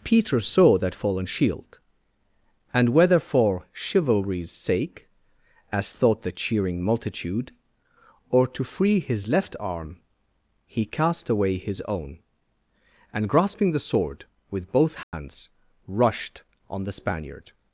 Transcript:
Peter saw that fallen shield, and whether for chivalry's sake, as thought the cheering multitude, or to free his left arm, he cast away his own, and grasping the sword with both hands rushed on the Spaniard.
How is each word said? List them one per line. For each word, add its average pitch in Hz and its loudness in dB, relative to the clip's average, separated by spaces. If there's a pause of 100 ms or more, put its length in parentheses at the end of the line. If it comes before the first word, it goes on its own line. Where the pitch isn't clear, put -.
Peter 220 2
saw 120 6
that 92 -2
fallen 92 -2
shield, - -2 (920)
and 123 4
whether 170 6
for 107 0
chivalry's 101 0
sake, - -2 (640)
as 101 -2
thought 113 2
the 90 -4
cheering 92 -2
multitude, 104 -4 (760)
or 127 4
to - -8
free 202 0
his 104 -4
left 156 -2
arm, 85 -8 (680)
he 110 -4
cast 165 -2
away 98 2
his 95 -6
own, 82 -8 (960)
and 107 -2
grasping 180 2
the 151 -2
sword 82 -2 (240)
with 95 -8
both 156 2
hands - -12 (360)
rushed 107 0 (260)
on 98 -6
the 98 -6
Spaniard. 76 -8 (220)